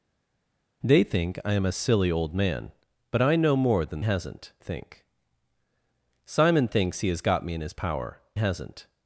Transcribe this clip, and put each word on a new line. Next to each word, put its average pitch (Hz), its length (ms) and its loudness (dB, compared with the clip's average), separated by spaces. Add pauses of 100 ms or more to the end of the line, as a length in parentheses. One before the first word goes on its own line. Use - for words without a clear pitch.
(840)
They 147 200 6
think 90 400 -2
I 104 100 0
am 98 120 2
a 92 60 2
silly 98 380 2
old 82 240 -2
man, 82 380 -2 (400)
but 113 100 0
I 147 140 2
know 156 200 2
more 117 300 2
than 78 160 -8
hasn't 95 580 -4
think. - 460 -10 (1200)
Simon 156 440 2
thinks 92 320 0
he 104 80 0
has 85 140 -2
got 95 220 0
me 85 100 -6
in 82 60 -6
his 78 140 -8
power, 69 480 -6 (120)
hasn't." 98 540 -4 (180)